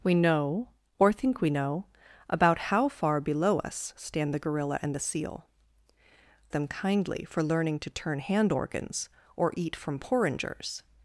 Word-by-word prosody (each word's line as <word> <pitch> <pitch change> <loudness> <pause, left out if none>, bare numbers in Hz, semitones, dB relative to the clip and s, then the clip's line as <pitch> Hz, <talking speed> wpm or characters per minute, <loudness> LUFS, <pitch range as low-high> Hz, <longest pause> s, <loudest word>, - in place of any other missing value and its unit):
We 180 -1 +5
know, 165 - +3 0.3
or 200 +1 +8
think 260 +3 0
we 165 - +4
know, 145 +5 -1 0.4
about 170 -2 +5
how 240 +8 +3
far 155 - 0
below 155 +8 +2
us - - -5
stand 150 -2 -3
the 150 - -1
gorilla 150 -2 -2
and 145 -1 -3
the - - -4
seal. - - -4 1.1
Them 145 -1 -1
kindly 195 +4 -1
for 165 - -1
learning 160 -1 +1
to - - -8
turn 155 -5 -4
hand 200 +9 +2
organs - - -3 0.3
or 170 -3 +2
eat 170 -3 -3
from 145 -3 -6
porringers. 245 - -1
165 Hz, 160 wpm, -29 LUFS, 150-195 Hz, 1.1 s, or